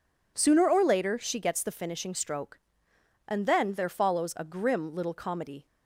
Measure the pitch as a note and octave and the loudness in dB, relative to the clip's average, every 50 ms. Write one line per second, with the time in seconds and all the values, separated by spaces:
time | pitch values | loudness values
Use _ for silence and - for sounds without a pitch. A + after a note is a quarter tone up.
0 | _ _ _ _ _ _ _ - - D4 D#4 D#4+ F4+ D#4 D#4 F#4+ G4+ D4 G3+ F#3 | _ _ _ _ _ _ _ 0 4 6 6 6 6 6 6 4 6 4 4 2
1 | F3+ F#3+ G#3+ A#3+ - - - A3+ - F3 E3+ - - G#3+ - - F3+ E3+ E3+ - | 2 -2 -4 -4 -4 -6 -6 -2 -2 0 -2 0 -4 -4 -6 -6 -6 -6 -6 -6
2 | - F#3 F#3 - - - D3+ D3 C3+ _ - _ _ _ _ _ _ _ _ _ | -6 -6 -6 -6 -6 -4 -4 -6 -6 _ -14 _ _ _ _ _ _ _ _ _
3 | _ _ _ _ _ - G#3+ G3+ G3+ A3 D#4+ F#4 B3 G3 G3 G3+ F#3 F3 - - | _ _ _ _ _ -4 -4 -2 2 2 2 2 2 0 -2 -2 -4 -4 0 0
4 | G3+ G3 F3+ F3 E3+ E3+ - - D#3+ D#3 F3 F#3 G3+ B3+ C4 F3+ D#3 D#3+ D3+ F3 | 2 2 2 0 -2 -4 -6 -8 -10 -10 -8 -2 0 0 0 0 -2 -6 -6 -4
5 | F3 E3+ E3 - - F#3 F3 F3 D#3 C3+ C#3+ C#3+ _ _ _ _ _ | -4 -4 -6 -6 -6 -6 -6 -6 -6 -8 -10 -16 _ _ _ _ _